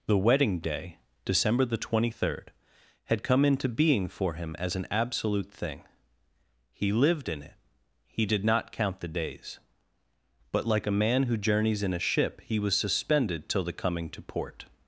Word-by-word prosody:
The 105 - +4
wedding 115 -2 +4
day, 80 +2 -5 0.3
December 110 +7 +3
the 120 -3 0
twenty 115 +1 0
third, 115 - -4 0.5
had - - 0
come 130 +2 +4
into 140 -2 +3
being 125 - +3
for 90 -3 -3
him 80 -1 -7
as 90 +2 -2
an 95 -1 -4
absolute 110 -3 -1
thing. - - -7 0.9
He 100 +9 -1
lived 145 +5 +3
in 75 -3 -4
it. 75 - -18 0.5
He 110 - -1
did 105 -1 0
not 110 +1 +2
count 95 -4 -2
the 85 - -5
days. 80 0 -6 0.9
But - - 0
like 110 -2 +1
a - - +1
man 110 +6 +3
who 120 -2 0
journeys 105 0 +1
in 95 -2 0
a 85 - -2
ship, - - 0
he 110 - -2
was 100 -1 +2
suspended 105 - +1
till 95 - +1
the 85 0 -4
coming 85 -3 -3
to - - -11
port. - - -7
105 Hz, 175 wpm, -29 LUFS, 90-115 Hz, 0.9 s, The